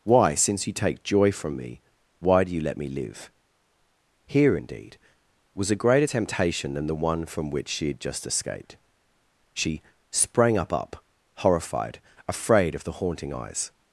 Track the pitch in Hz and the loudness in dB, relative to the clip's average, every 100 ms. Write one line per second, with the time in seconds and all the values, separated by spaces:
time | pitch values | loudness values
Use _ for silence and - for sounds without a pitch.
0 | 101 123 90 73 - 101 - - 95 69 | 6 6 6 2 0 0 -4 -2 -2 -2
1 | - 101 101 95 78 67 62 62 _ _ | 0 4 4 2 -8 -8 -10 -14 _ _
2 | _ _ 87 92 92 85 76 - 71 67 | _ _ 4 4 4 -2 -4 -4 -6 -6
3 | 60 - - _ _ _ _ _ _ _ | -8 -10 -20 _ _ _ _ _ _ _
4 | _ _ _ 139 143 85 62 57 - - | _ _ _ 4 4 2 -4 -14 -14 -20
5 | _ _ _ _ _ - 101 104 117 135 | _ _ _ _ _ -6 -2 2 4 4
6 | 151 120 104 - 87 - 71 71 76 80 | 4 0 -2 0 0 0 -6 -4 -4 -2
7 | 82 82 80 - 76 71 - - 78 67 | 0 -2 -4 -6 -4 -6 -6 -4 -4 -4
8 | 69 65 - - - 50 - - _ _ | -8 -8 -6 -6 -6 -10 -14 -20 _ _
9 | _ _ _ _ _ - 85 78 _ _ | _ _ _ _ _ -6 -6 -6 _ _
10 | _ - - - 117 107 - - - - | _ -2 0 4 4 4 0 -4 -4 -14
11 | _ _ _ - 101 85 - 64 57 - | _ _ _ 0 2 2 0 -6 -6 -10
12 | _ _ - 90 - 110 85 73 - - | _ _ -8 -8 4 4 4 -2 -8 -6
13 | 90 78 69 65 53 - - _ _ | -6 -6 -8 -10 -10 -10 -10 _ _